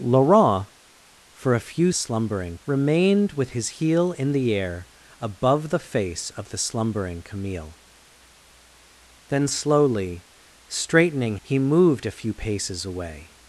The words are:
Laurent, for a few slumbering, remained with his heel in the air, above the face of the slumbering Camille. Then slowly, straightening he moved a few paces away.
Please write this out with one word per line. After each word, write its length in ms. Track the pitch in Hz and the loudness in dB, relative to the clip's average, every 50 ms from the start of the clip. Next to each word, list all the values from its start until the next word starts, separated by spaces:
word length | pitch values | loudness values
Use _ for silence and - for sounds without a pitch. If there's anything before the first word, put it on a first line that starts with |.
| 131 | 0
Laurent, 600 | 123 120 131 135 147 190 220 196 123 101 92 98 - - - _ - _ _ _ - - - - - | 4 4 4 6 8 6 6 6 6 2 0 -2 -8 -16 -20 _ -20 _ _ _ -20 -20 -20 -20 -20
for 220 | - - - 135 120 | -20 -4 0 0 0
a 60 | 117 | 0
few 320 | - - - - 170 180 170 | -2 -6 -2 0 0 0 0
slumbering, 640 | - - - 117 110 113 104 104 98 90 87 85 - _ | -2 -4 -4 -2 -2 -2 -2 -2 -4 -4 -6 -10 -10 _
remained 640 | - 139 135 139 147 156 170 180 196 202 202 202 190 147 | -2 -2 0 2 2 2 2 4 4 4 2 2 0 0
with 180 | 143 165 - | -4 -4 -2
his 180 | - 123 107 - | -2 -6 -6 -6
heel 420 | - - 160 160 160 170 175 180 | -6 -4 -2 0 2 2 2 0
in 200 | 175 - 135 143 | -2 -2 -2 0
the 220 | 143 139 127 117 107 | 0 0 0 0 0
air, 340 | 98 95 90 87 87 90 - - - - - - _ | 0 -2 -4 -6 -8 -12 -16 -20 -20 -20 -20 -14 _
above 520 | 117 110 98 - - 127 139 151 156 151 | -10 -10 -6 0 2 2 2 2 0 -2
the 80 | 185 170 | -4 -4
face 500 | - - - 123 101 90 82 - - - - | -4 -2 -2 -2 -2 -2 -6 -8 -10 -10 -12
of 120 | - 101 - | -12 -12 -10
the 100 | - 98 | -8 -6
slumbering 640 | - - - 117 110 113 104 104 95 90 87 85 87 | -6 -4 -4 -2 -2 -2 -2 -2 -4 -4 -6 -10 -12
Camille. 560 | - 107 98 98 98 95 85 78 78 80 - - - - - - - - _ - - - - - - - - - _ - - - - - _ - - - - _ - | -10 -10 -8 -6 -6 -8 -8 -10 -14 -18 -20 -20 -20 -20 -20 -20 -20 -20 _ -20 -20 -20 -20 -20 -20 -20 -20 -20 _ -20 -20 -20 -20 -20 _ -20 -20 -20 -20 _ -2
Then 180 | 143 139 143 | 0 0 0
slowly, 760 | 139 - - - 143 147 147 147 135 117 104 95 90 87 85 - _ - - - - - - - | 0 -2 -4 0 2 4 4 4 4 2 0 -4 -6 -8 -12 -14 _ -20 -20 -20 -20 -20 -20 -18
straightening 720 | - - - - - - 165 170 180 147 135 123 113 104 95 | -10 -8 -8 -4 4 4 4 4 4 0 -2 -2 -2 -4 -6
he 180 | - - 139 135 | -4 -2 0 0
moved 460 | 135 135 151 170 185 170 139 107 - | 2 4 4 6 6 6 4 2 -2
a 80 | 107 - | -8 -8
few 200 | - - 110 104 | -6 -6 -6 -6
paces 520 | - - 113 104 98 - - 95 85 90 | -4 -4 -4 -4 -4 -4 -6 -8 -8 -8
away. 460 | 95 90 90 87 82 78 73 80 - - - - | -8 -8 -8 -8 -10 -12 -16 -18 -20 -20 -20 -20